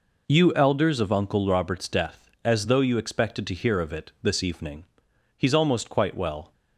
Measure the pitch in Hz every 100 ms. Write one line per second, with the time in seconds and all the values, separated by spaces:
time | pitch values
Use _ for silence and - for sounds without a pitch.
0 | _ _ - 151 180 - 139 143 160 135
1 | 98 101 101 104 98 92 90 92 - 95
2 | 82 - _ _ 117 113 110 131 131 117
3 | 107 - 110 - 104 90 120 98 80 78
4 | - _ 107 - 92 82 80 73 - _
5 | _ _ _ _ 135 156 156 117 - -
6 | 98 - 85 76 - _ _